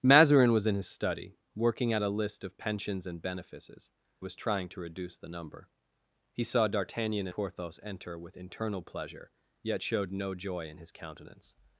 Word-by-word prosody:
Mazarin 140 -2 +11
was 110 -2 +4
in 110 - +4
his 100 -2 -2
study, - - -3 0.2
working 115 +1 +2
at 110 - +2
a 100 - +2
list 105 0 -2
of 95 -1 -9
pensions 105 -3 -3
and 85 -2 -7
benefices, 90 0 -9 0.3
was 95 -1 -8
trying 100 -5 -1
to - - -10
reduce 90 +1 -8
the - - -14
number. 85 -2 -11 0.6
He 120 - -2
saw 115 -1 +4
D'Artagnan 105 0 -1
Porthos 90 -3 -5
enter 90 -4 -8
with 85 0 -14
internal 95 +1 -5
pleasure, - - -9 0.3
yet - - -1
showed 100 -5 0
no 95 0 -3
joy 90 -3 -5
in 75 0 -13
his 85 +2 -15
countenance. 80 -3 -14
95 Hz, 175 wpm, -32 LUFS, 90-110 Hz, 0.6 s, Mazarin